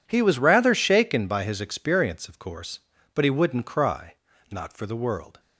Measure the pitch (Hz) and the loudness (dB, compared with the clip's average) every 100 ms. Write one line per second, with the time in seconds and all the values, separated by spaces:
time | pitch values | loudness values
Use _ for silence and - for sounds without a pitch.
0 | _ 233 214 131 143 208 247 226 - 202 | _ 2 2 4 6 6 4 2 4 2
1 | 233 123 95 101 98 98 104 - - 185 | 4 -2 -2 -2 -2 -6 -8 -8 -2 0
2 | 123 80 - - 92 82 85 - _ _ | 0 -4 -14 -14 -12 -12 -14 -16 _ _
3 | _ - 143 135 147 127 117 - 135 69 | _ 0 0 2 0 -2 -4 -2 -2 -2
4 | 73 _ _ _ _ 95 82 - 101 117 | -12 _ _ _ _ -12 -12 -12 -10 -6
5 | 120 92 71 _ _ | -4 -6 -8 _ _